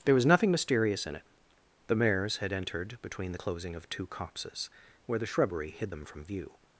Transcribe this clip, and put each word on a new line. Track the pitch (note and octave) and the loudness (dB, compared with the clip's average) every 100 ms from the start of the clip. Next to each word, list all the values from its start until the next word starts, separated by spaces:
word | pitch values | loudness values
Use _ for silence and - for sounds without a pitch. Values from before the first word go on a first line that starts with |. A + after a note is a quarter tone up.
There | - | 6
was | C3 | 6
nothing | B2+ F3 - | 8 6 6
mysterious | E3 - A#2+ A2 F#2+ | 2 2 2 2 0
in | - | -6
it. | D2+ _ _ _ _ _ _ - | -10 _ _ _ _ _ _ 0
The | |
mares | A2 A2+ F#2+ G#2 - | 4 4 4 0 -4
had | G2 | -2
entered | F#2+ F#2 E2+ G2 B2 | -4 -4 -6 -8 -10
between | F#2 - F#2 | -12 -8 -6
the | F2+ | -6
closing | - E2+ F2+ E2+ | -6 -6 -6 -8
of | - | -10
two | - F#2 | -10 -8
copses, | - F2 - - - - - - _ - | -8 -10 -8 -12 -10 -12 -14 -20 _ -6
where | A2+ | -4
the | A2 | -2
shrubbery | - B2 E2+ D#2 | 2 2 0 -6
hid | - G#2+ | -6 -8
them | D#2+ | -6
from | D2 - | -10 -14
view. | D#2 G2 D#2+ - _ | -8 -8 -8 -16 _